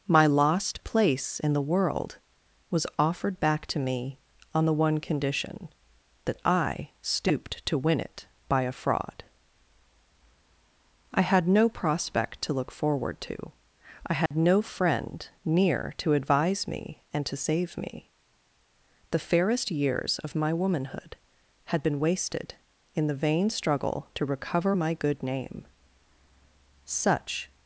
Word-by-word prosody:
My 160 -4 +8
lost 155 +6 +3
place 145 - +2
in 150 -1 +1
the 145 - +2
world 170 +3 0 0.5
was 165 -3 +1
offered 175 +5 +1
back 155 0 +1
to - - -2
me 130 0 -3 0.4
on 160 0 +3
the 160 - +4
one 155 0 +3
condition 145 -3 -3 0.6
that - - -3
I - - +1
stooped - - -1
to - - +2
win 160 +2 +2
it - - -9 0.2
by 135 -1 +3
a 125 0 -2
fraud. - - -3 1.9
I 190 - +5
had 185 -1 +4
no 215 +4 +7
prospect 170 -7 -2
to 150 - -1
look 130 -1 -4
forward 150 -2 -2
to; - - -9 0.5
I - - 0
had 160 -2 0
no 180 +5 +5
friend 185 -5 -1 0.2
near 175 +2 +2
to 155 - +2
advise 145 +8 +2
me - - -8
and 145 -1 -2
to 140 - -3
save 165 +5 -1
me; - - -9 1.0
the - - +1
fairest 205 +8 +2
years 145 -6 0
of 155 - -9
my 155 0 +1
womanhood 165 -7 -3 0.5
had 170 -3 -1
been 145 -2 0
wasted 165 +5 -1 0.4
in 155 -3 +1
the 145 -2 -2
vain 160 +8 +2
struggle 150 -10 -1
to - - -1
recover 175 +8 0
my 165 -3 +1
good 145 -4 -2
name. 130 -1 -6 1.2
Such - - 0
155 Hz, 135 wpm, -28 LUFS, 145-175 Hz, 1.9 s, My